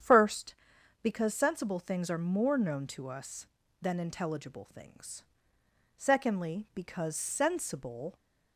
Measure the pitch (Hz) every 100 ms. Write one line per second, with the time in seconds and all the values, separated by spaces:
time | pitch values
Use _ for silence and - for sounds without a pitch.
0 | - 240 214 - - - _ - - _
1 | 233 - 220 - 285 330 226 180 - 185
2 | 175 170 170 196 247 285 185 143 135 -
3 | 131 135 - - - _ _ _ 185 175
4 | 170 - 170 156 - - 101 - - -
5 | - - _ _ _ _ _ _ _ _
6 | - 262 247 196 165 175 214 - 180 -
7 | 160 156 - - 294 349 - 143 131 117
8 | 156 - _ _ _